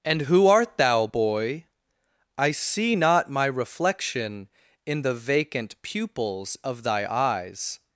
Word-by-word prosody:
"And 155 -1 +1
who 180 +7 +6
art 220 +2 +5
thou, 115 -3 +4
boy? 110 +7 -2 0.7
I 140 +2 +2
see 225 +9 +1
not 170 -5 +4
my 135 0 +1
reflection 125 - -3 0.4
in 150 0 -4
the 130 -2 0
vacant 135 -1 -2
pupils 110 - -5
of 125 -3 -7
thy 100 -2 -2
eyes. - - -2
135 Hz, 130 wpm, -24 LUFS, 115-170 Hz, 0.7 s, who